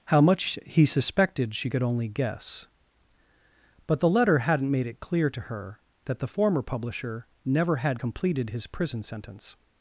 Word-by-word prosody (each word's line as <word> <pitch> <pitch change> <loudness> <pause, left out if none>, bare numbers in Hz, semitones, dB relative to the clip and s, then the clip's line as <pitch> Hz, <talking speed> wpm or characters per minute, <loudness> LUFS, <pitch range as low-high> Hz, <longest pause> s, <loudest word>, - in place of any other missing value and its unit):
How 150 -2 +6
much 185 +6 +4
he 160 -3 +6
suspected 135 - +2
she 130 - -2
could 130 0 -1
only 120 -2 -1
guess. 105 - -4 1.2
But 155 - +1
the 170 - +5
letter 200 - +5
hadn't 140 -1 +1
made 130 -3 +1
it 120 - -10
clear 165 -5 0
to 125 -3 -9
her 105 -3 -11 0.3
that 130 -4 -4
the 135 - -4
former 200 - +1
publisher 120 -2 -7 0.2
never 160 +4 +2
had 130 -4 -1
completed 125 +1 -3
his 115 -1 -6
prison 130 -11 -4
sentence. 105 0 -9
130 Hz, 165 wpm, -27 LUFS, 120-160 Hz, 1.2 s, How